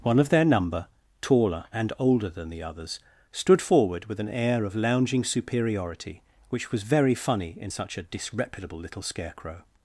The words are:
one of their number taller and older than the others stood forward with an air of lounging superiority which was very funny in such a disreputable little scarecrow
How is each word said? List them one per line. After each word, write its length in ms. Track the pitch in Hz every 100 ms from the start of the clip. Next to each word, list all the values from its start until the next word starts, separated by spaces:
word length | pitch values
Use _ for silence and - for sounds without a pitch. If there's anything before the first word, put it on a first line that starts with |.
one 140 | 120 120
of 120 | 143
their 160 | 160
number 420 | 160 113 87 85 - _ _ _
taller 440 | - 127 107 82 -
and 220 | 113 110 -
older 300 | 131 127 101
than 200 | 87 82
the 140 | 82
others 360 | 82 80 80 - _ _ _
stood 300 | - - 185
forward 460 | - 170 101 87
with 160 | 110 104
an 80 | 107
air 340 | 123 120 120
of 140 | 101 107
lounging 480 | 113 123 127 131
superiority 960 | 113 120 - 120 113 104 87 82 - 85 _ _ _
which 200 | 123 -
was 120 | 117
very 320 | 101 151 135
funny 420 | 120 - 110 85 -
in 80 | 104
such 320 | - 92 -
a 60 |
disreputable 760 | 85 - - 101 - - 90 82
little 240 | 85 -
scarecrow 640 | - - 82 - 82 85 _ _